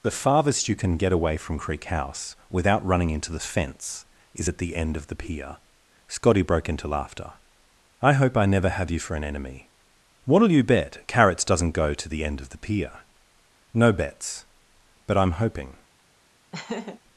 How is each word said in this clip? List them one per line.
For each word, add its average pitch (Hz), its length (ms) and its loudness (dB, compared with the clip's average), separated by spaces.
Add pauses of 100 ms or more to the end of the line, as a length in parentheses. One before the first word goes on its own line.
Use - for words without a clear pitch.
"The 110 80 0
farthest 143 560 2
you 107 80 0
can 90 220 0
get 92 160 2
away 80 240 0
from 80 220 -8
Creek 76 280 -8
House, 69 520 -6 (120)
without 95 360 2
running 90 240 2
into 78 240 -4
the 80 60 -8
fence, - 680 -6 (280)
is 87 160 -4
at 87 120 -4
the 85 160 -6
end 80 200 -2
of 78 120 -8
the - 80 -10
pier." 71 420 -10 (500)
Scotty 104 360 4
broke 82 260 0
into 78 180 -6
laughter. - 460 -8 (680)
"I 139 120 4
hope 135 240 2
I 104 80 4
never 98 240 4
have 90 220 -4
you 82 80 -2
for - 160 -6
an 76 80 -4
enemy. 69 480 -10 (540)
What'll 190 260 6
you 143 120 6
bet 107 440 0
Carrots 101 380 4
doesn't 87 260 2
go 78 240 0
to - 140 -10
the 78 140 -6
end 73 180 -4
of 65 80 -16
the - 100 -18
pier?" - 460 -6 (680)
"No 117 180 6
bets. - 540 -6 (640)
But 101 100 2
I'm 95 160 4
hoping." 78 440 -4 (1400)